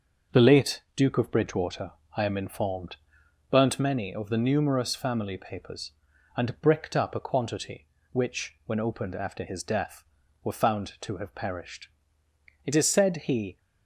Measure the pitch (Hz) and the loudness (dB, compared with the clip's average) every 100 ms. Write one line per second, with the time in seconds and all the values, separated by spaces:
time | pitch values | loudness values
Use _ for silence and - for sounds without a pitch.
0 | _ _ _ 127 120 143 - - _ - | _ _ _ 8 10 8 6 -8 _ 0
1 | 135 - 113 113 101 104 90 - 95 _ | 2 2 0 0 0 -2 -4 -6 -12 _
2 | _ - 104 98 95 - 104 92 87 - | _ -4 -2 -2 -6 -6 -4 -4 -10 -16
3 | _ _ _ _ _ 131 135 - 139 131 | _ _ _ _ _ 4 4 2 -2 -2
4 | 95 104 104 113 123 147 147 131 113 - | -4 -8 -2 0 2 2 2 0 -2 -4
5 | 131 117 101 92 - 92 - - - _ | -4 -4 -4 -8 -10 -14 -12 -14 -14 _
6 | _ _ _ - 120 - 151 151 - 147 | _ _ _ -4 -4 2 2 2 0 -2
7 | 107 110 - 135 117 104 - 104 _ _ | -2 -6 -2 -2 -2 -8 -10 -14 _ _
8 | _ 123 123 - - _ - 107 113 110 | _ -2 -2 -4 -10 _ -4 -2 -2 -4
9 | 101 95 98 - 95 92 - 107 - - | -8 -6 -8 -8 -8 -8 -2 -2 -2 -10
10 | _ _ _ _ 110 - 117 107 95 - | _ _ _ _ -8 0 0 2 -6 -12
11 | - 92 98 - 104 90 - - - _ | -10 -10 -10 -8 -8 -8 -12 -18 -20 _
12 | _ _ _ _ _ _ - 151 165 - | _ _ _ _ _ _ -2 0 2 4
13 | 196 165 - 123 98 - _ _ | 2 0 -2 -2 -2 -12 _ _